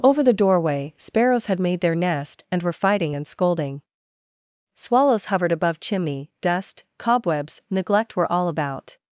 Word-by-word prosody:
Over 280 +3 +6
the 250 -2 +6
doorway, 165 -8 +1
sparrows 240 +1 +2
had 195 -3 -1
made 180 -1 -1
their 170 -2 +2
nest 165 -4 -2
and 180 -1 -1
were 175 -1 -1
fighting 195 -6 +1
and 145 +1 -6
scolding. 155 -5 -1 0.9
Swallows 250 -4 +3
hovered 180 -4 0
above 170 -1 0
chimney; 150 -8 -2
dust, 180 +1 -2
cobwebs, 170 -12 -1
neglect 205 +5 0
were 175 -2 0
all 180 0 +1
about. 145 -5 -5
180 Hz, 150 wpm, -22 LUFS, 160-205 Hz, 0.9 s, Over